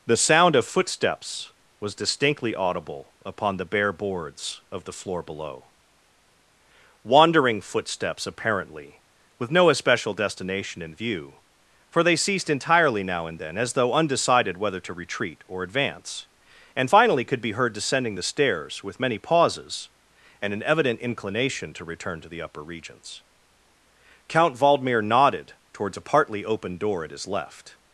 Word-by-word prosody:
The 115 - +4
sound 165 +1 +7
of - - +4
footsteps - - -3 0.3
was 105 -1 -7
distinctly 130 +2 0
audible 85 -6 -5
upon 100 -3 -4
the 95 - -6
bare 100 +4 +1
boards 95 -4 -7
of - - -11
the - - -12
floor - - -7
below 80 0 -13 1.3
wandering 135 - +6
footsteps - - -5
apparently, - - -5 0.4
with 120 - -7
no 180 +1 +7
especial - - +2
destination 95 -1 -5
in 80 -1 -12
view, 80 -10 -7 0.5
for 170 - +3
they 175 -1 +5
ceased 185 0 0
entirely 150 - +3
now 90 -3 -4
and 80 0 -11
then 80 +6 -10
as 125 +1 -1
though 125 0 +1
undecided 125 - +2
whether 95 -3 -4
to - - -11
retreat - - -8
or 95 0 -8
advance, 90 - -4 0.5
and 130 0 -1
finally 210 - +6
could 135 0 -4
be 115 - -3
heard 125 +1 0
descending 110 0 -2
the 90 - -9
stairs - - -1
with 100 +3 -12
many 125 -5 -2
pauses 165 - +1 0.5
and 100 0 -3
an 105 +2 -7
evident 155 -7 +2
inclination 120 +1 -4
to - - -13
return 85 0 -9
to 80 - -19
the 85 0 -11
upper - - -12
regions. 85 0 -15 1.1
Count 165 -3 +4
Valdmir 130 -4 +3
nodded 110 +3 +3 0.2
towards - - -6
a - - -14
partly 105 -1 +1
open 110 -5 -5
door 105 -3 -3
at 80 - -12
his 70 - -10
left. - - -8
110 Hz, 150 wpm, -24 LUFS, 95-135 Hz, 1.3 s, sound